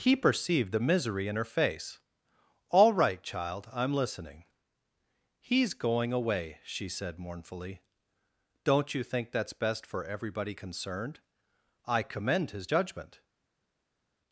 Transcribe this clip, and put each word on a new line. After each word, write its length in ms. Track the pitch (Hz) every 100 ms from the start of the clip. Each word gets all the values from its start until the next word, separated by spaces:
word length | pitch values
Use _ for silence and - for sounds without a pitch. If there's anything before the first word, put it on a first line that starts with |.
He 140 | 254
perceived 560 | 262 160 - - 165 98
the 80 | 107
misery 480 | 123 180 113 98 98
in 80 |
her 100 | 107
face. 540 | 117 - 131 80 - - _ _ _ _ _ _ _
"All 220 | 180 226
right, 300 | 190 127 92
child; 480 | - 98 87 92 113
I'm 220 | 127 131
listening." 520 | 143 127 - 80 78 - _ _ _ _ _ _ _ _ _
"He's 360 | - 254 233
going 360 | - 120 117 120
away," 460 | 127 113 98 80 76
she 260 | - - 95
said 300 | - 95 85
mournfully. 640 | 90 87 - 90 90 87 _ _ _ _ _ _ _ _
"Don't 320 | - 139 143
you 100 | 139
think 260 | 117 123 113
that's 220 | 117 107
best 320 | - 110 110 -
for 200 | 95 82
everybody 480 | 104 110 98 101
concerned? 680 | 95 92 87 101 92 123 156 _ _ _ _ _ _
I 200 | - 120
commend 480 | 107 110 107 175 165
his 160 | 101
judgment." 560 | 90 160 190 - - - _ _ _ _ _ _ _ _ _ _ _